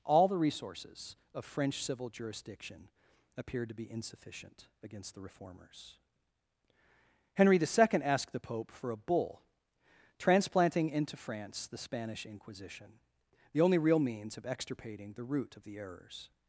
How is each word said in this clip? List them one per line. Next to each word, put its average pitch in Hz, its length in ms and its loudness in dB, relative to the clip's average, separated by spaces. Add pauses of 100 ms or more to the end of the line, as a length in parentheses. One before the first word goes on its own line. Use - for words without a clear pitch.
All 160 240 8
the 196 100 0
resources - 760 -4 (180)
of 135 120 -8
French - 380 -2
civil 123 260 -6
jurisdiction 104 800 -12 (480)
appeared 120 320 -6
to 110 60 -12
be 110 140 -10
insufficient - 760 -12 (140)
against 104 340 -14
the 101 60 -14
Reformers. 92 800 -18 (1400)
Henry 196 220 8
the 160 100 2
Second. 214 340 6
asked 139 320 0
the 123 60 -4
pope 113 320 -8
for - 200 -8
a 113 60 -6
bull, 135 460 0 (760)
transplanting 175 720 4
into 147 260 -2
France 107 520 -10
the 117 100 -12
Spanish 113 480 -8
Inquisition, 104 760 -16 (540)
the 147 80 4
only 180 160 8
real 160 220 6
means 110 380 -2
of 113 80 -14
extirpating 107 680 -8
the 120 100 -10
root 127 340 -4
of 104 80 -20
the 104 140 -12
errors." - 520 -14 (180)